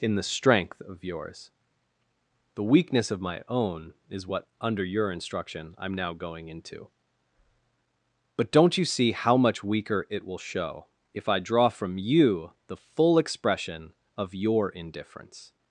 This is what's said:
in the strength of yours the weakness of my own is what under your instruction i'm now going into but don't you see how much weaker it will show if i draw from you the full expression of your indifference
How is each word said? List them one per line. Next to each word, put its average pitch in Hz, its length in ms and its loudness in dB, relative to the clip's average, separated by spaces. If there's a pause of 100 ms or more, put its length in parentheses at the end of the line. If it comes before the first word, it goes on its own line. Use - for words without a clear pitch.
in 110 140 0
the 92 80 -2
strength - 580 2
of 92 220 -16
yours 82 480 -10 (1040)
the 107 80 -4
weakness 127 480 4
of 95 100 -4
my 90 260 -8
own 90 460 -4 (160)
is 95 180 -10
what 95 200 -6 (120)
under 110 240 -2
your 98 280 -2
instruction 85 640 -10
i'm 95 160 -8
now 90 200 -4
going 82 360 -12
into - 380 -16 (1500)
but - 160 -2
don't 165 280 6
you 180 60 2
see 120 260 2
how 120 260 4
much 123 260 4
weaker 104 460 -2
it 101 160 -8
will 92 140 -10
show 76 480 -8 (260)
if - 160 -6
i 98 100 2
draw 117 300 4
from 95 300 -4
you 104 520 4 (160)
the 92 100 -12
full 165 420 2
expression 92 760 -2 (240)
of 98 160 -6
your 104 360 0
indifference - 840 -16 (160)